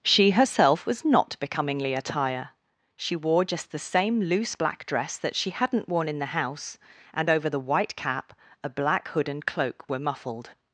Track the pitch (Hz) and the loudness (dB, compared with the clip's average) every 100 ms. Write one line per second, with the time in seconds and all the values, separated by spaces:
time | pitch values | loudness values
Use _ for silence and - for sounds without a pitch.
0 | - - 202 190 262 - 147 156 - 233 | 2 6 6 6 4 6 4 4 0 -2
1 | 311 220 - - 143 165 147 143 135 131 | 4 4 4 -6 -4 -2 -2 -2 -2 -2
2 | - 156 131 127 - _ _ _ _ - | -4 -2 -2 -2 -8 _ _ _ _ -12
3 | - 170 156 165 185 170 - 147 - 180 | -6 -2 2 2 2 -4 -6 -10 0 2
4 | 208 233 175 185 226 - 165 - - 127 | 2 2 2 0 0 -2 -2 -2 -2 -2
5 | 143 - 110 - 190 - 254 233 - 170 | -2 -4 -6 -4 -6 -2 0 0 0 -2
6 | 156 147 139 165 131 147 - - - - | -2 -4 -4 -2 -4 -6 -14 -16 -20 -20
7 | - - 160 160 151 139 131 151 208 - | -8 -2 2 2 2 -2 0 0 0 -4
8 | 143 131 - - - _ 143 123 143 180 | -4 -4 -8 -20 -20 _ -8 -2 0 0
9 | - 160 143 143 - - 131 - - 131 | 0 -2 -2 -4 -6 -2 -4 -4 -8 -4
10 | 143 131 131 117 117 - _ | -4 -4 -10 -10 -14 -20 _